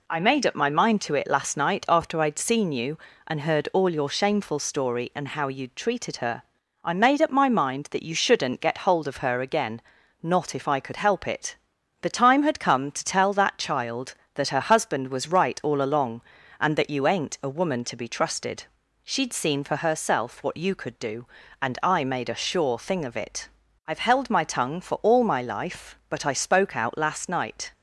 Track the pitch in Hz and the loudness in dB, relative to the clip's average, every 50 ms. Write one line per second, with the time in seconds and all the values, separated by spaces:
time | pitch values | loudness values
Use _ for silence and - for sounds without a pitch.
0 | _ _ 165 165 175 220 285 294 214 - - 151 143 143 147 160 190 226 220 196 | _ _ -4 2 2 4 4 4 2 0 0 2 0 2 4 4 4 4 2 0
1 | - - 147 135 - - 143 139 - - - 151 143 160 196 - - - 170 170 | 0 0 -2 -2 0 0 0 0 0 -2 -2 0 0 0 0 -2 2 2 2 2
2 | - - - 160 156 151 151 - - - 233 226 208 170 143 120 117 135 156 - | 2 0 -2 0 0 0 0 -4 -2 0 2 2 2 0 -2 -2 -4 -4 -6 -8
3 | - - - _ _ - 156 147 139 165 160 151 147 - - 185 190 185 170 151 | -14 -20 -20 _ _ -6 -6 -4 0 2 0 2 0 2 2 2 2 4 2 0
4 | 143 143 - - 202 202 208 208 190 - 151 143 - - - 147 135 123 120 120 | -2 -2 0 0 2 2 2 0 0 -2 -6 -4 -4 -4 -2 -2 -2 0 -2 -2
5 | 123 - _ - 143 131 - 156 147 135 135 135 131 123 _ - - 233 247 240 | -4 -6 _ -8 -8 -6 -4 -4 -4 -4 -4 -6 -8 -10 _ -4 -4 -2 -2 -2
6 | - - - - 131 120 113 135 _ _ _ _ _ _ _ _ - 165 170 185 | -6 -10 -6 -4 -4 -4 -4 -4 _ _ _ _ _ _ _ _ -4 -4 2 4
7 | 226 262 285 285 320 294 254 277 277 262 233 175 143 131 131 139 147 - - - | 4 4 6 4 2 2 4 2 4 4 4 2 2 0 -2 -6 -8 -6 -6 -6
8 | - 160 160 - - - 170 - 143 123 123 - - 160 - - - 196 180 165 | -6 -4 -4 -2 4 4 4 4 4 -2 -2 0 -2 -2 -2 0 2 2 2 2
9 | 147 143 131 - - 127 123 123 131 135 - 156 131 110 113 117 _ - _ _ | 0 -4 -6 -2 -2 0 0 0 -2 -2 -2 -2 -2 -2 -6 -10 _ -20 _ _
10 | _ _ _ _ - 165 180 180 - - - 131 - 151 143 135 - - 127 - | _ _ _ _ -2 0 0 0 0 -2 -8 -6 -2 -2 -2 -2 -2 -8 -8 2
11 | 190 208 190 165 - 120 101 - - - - _ _ _ _ _ _ _ _ _ | 2 2 2 2 -2 -6 -6 -6 -8 -12 -12 _ _ _ _ _ _ _ _ _
12 | - - - - 240 247 262 285 294 311 302 - - 180 143 127 135 147 - - | -6 -4 0 4 6 6 6 6 4 2 0 0 2 2 2 4 2 -4 -6 -6
13 | - - - 190 190 202 202 196 196 - - - - - 156 131 120 117 117 120 | -6 0 2 4 4 4 4 2 2 0 0 -6 -4 -2 -2 -2 -2 -4 -6 -8
14 | 131 - - _ _ _ _ - 139 - 147 135 127 - 220 226 - _ 156 135 | -8 -10 -16 _ _ _ _ -4 -2 0 0 -2 4 6 4 4 4 _ -4 -4
15 | 131 131 135 131 135 151 175 185 160 127 - - - 151 147 139 135 135 151 151 | -2 -2 -4 -4 -2 2 4 4 4 2 0 -2 0 0 2 2 2 2 2 2
16 | 135 117 113 117 _ - - - - - - _ - 151 156 156 - - 147 139 | 2 0 -4 -10 _ -20 -20 -20 -20 -20 -6 _ 0 0 2 2 0 0 0 0
17 | 135 151 196 185 139 - - - - 139 135 160 185 165 131 120 120 - - 117 | 2 2 2 2 -2 -4 -6 -8 -8 -8 -2 -2 0 0 0 -2 -4 -6 -8 -10
18 | 120 117 - - 160 - - - - 117 107 - - _ _ _ _ _ _ _ | -10 -10 -2 -2 -2 -2 -2 -8 -6 -8 -8 -10 -14 _ _ _ _ _ _ _
19 | _ - - - 269 254 - - - 165 143 139 143 - 156 143 - 165 160 - | _ -6 -2 -2 -2 -2 -4 -2 0 0 0 0 -2 -2 -4 -2 0 -2 -2 -2
20 | - - 160 127 110 123 - - - 143 - 147 165 196 190 - - 123 113 _ | 0 0 0 0 0 -4 -8 -6 -6 -6 -4 -2 -4 -4 -4 -4 -8 -12 -10 _
21 | - 110 107 120 123 _ - - - - - _ - 131 120 - - 180 190 170 | -8 -8 -8 -8 -12 _ -20 -20 -20 -20 -8 _ -4 -4 -2 0 2 2 2 2
22 | 139 131 131 127 120 117 113 - - - - 185 156 131 120 113 - - 196 185 | 2 -2 -2 -2 -4 -4 -6 -4 -4 -2 0 0 0 0 0 -2 -2 -4 -4 -4
23 | 151 120 - 110 98 - - - - - _ _ _ _ _ _ _ - 160 - | -4 -6 -6 -6 -8 -6 -10 -14 -14 -14 _ _ _ _ _ _ _ -8 -6 -2
24 | - 220 247 277 262 - 214 175 156 - - 143 123 127 156 180 - - - - | 2 2 4 2 2 2 0 0 0 0 -2 -2 -2 -2 -2 -8 -6 -6 -6 0
25 | - 208 233 254 240 202 147 127 123 120 104 104 135 180 - - - - - _ | 4 4 6 6 4 4 0 0 -2 -4 -4 -4 -4 -6 -8 -12 -16 -20 -20 _
26 | _ _ 160 147 - 147 131 - - - 185 185 196 196 - 120 113 117 - - | _ _ -8 -2 -2 -2 -2 -2 0 4 4 4 4 2 0 -2 -2 -2 -2 -2
27 | 156 151 151 - - - 180 156 120 107 - - - - _ _ | -2 -2 -2 -6 -6 -4 -2 -2 -4 -4 -6 -12 -14 -14 _ _